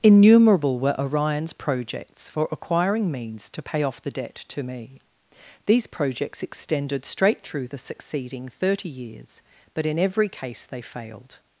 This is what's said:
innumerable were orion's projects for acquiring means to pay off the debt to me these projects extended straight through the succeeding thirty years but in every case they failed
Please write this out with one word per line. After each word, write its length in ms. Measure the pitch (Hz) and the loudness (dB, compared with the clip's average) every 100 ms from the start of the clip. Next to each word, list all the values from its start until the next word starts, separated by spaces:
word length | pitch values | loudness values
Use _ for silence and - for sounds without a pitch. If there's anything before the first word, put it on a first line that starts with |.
innumerable 760 | 220 202 202 233 226 185 143 123 | 10 10 10 10 8 6 2 0
were 200 | 135 - | 0 0
orion's 540 | 139 147 151 147 165 | -2 -2 -2 -2 -6
projects 720 | - - 127 117 123 - - - | -6 -4 -4 -4 -10 -12 -16 -8
for 200 | 151 156 | -4 -4
acquiring 600 | - - 170 185 220 196 | -6 -2 0 2 0 -2
means 400 | 131 113 110 - | -4 -6 -10 -12
to 100 | - | -14
pay 220 | - 151 | -6 -2
off 180 | 143 - | -2 -4
the 80 | 143 | -8
debt 240 | 131 120 - - | -8 -10 -12 -12
to 160 | - | -8
me 400 | 127 127 117 135 _ _ _ _ - - - | -8 -10 -12 -18 _ _ _ _ -20 -8 2
these 180 | 240 | 2
projects 560 | - - 143 127 139 - | 2 -2 -2 -2 -6 -6
extended 640 | - - - 147 143 139 | -12 -12 -4 -2 -2 -4
straight 380 | - - 190 262 | -6 0 2 2
through 240 | - 151 123 | -6 -6 -6
the 100 | 139 | -8
succeeding 720 | - - - 143 123 123 127 | -10 -12 -6 -6 -6 -10 -12
thirty 400 | _ 185 196 165 | _ -2 -2 -4
years 540 | 131 117 123 120 - _ _ _ | -8 -10 -12 -14 -18 _ _ _
but 100 | - | -4
in 140 | 156 156 | -2 0
every 280 | 190 202 208 | 0 2 -2
case 380 | - 127 117 | -4 -10 -10
they 160 | - 127 | -10 -12
failed 560 | - 123 113 110 120 - _ _ | -10 -12 -12 -16 -20 -20 _ _